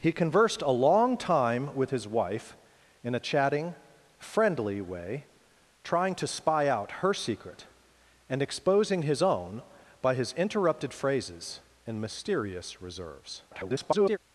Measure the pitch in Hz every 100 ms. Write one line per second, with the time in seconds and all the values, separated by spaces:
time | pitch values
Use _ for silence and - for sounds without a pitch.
0 | 160 160 165 170 220 - 143 123 135 202
1 | 247 247 - 160 120 120 143 139 131 127
2 | 104 113 92 110 - - _ _ _ _
3 | 147 123 - 151 139 147 170 175 - -
4 | _ _ - - 220 147 104 101 90 90
5 | 87 135 - _ _ _ _ _ - 175
6 | 190 180 151 - - 156 143 117 101 -
7 | 185 202 - 104 92 - - _ _ _
8 | _ _ _ 131 139 - - 202 214 190
9 | 151 139 185 110 87 107 - - - -
10 | 131 127 120 - 202 214 175 151 135 -
11 | 139 135 98 85 - - _ _ - 110
12 | 110 - - 180 104 90 - - 90 87
13 | 85 69 - - _ - 98 131 - 170
14 | 196 180 _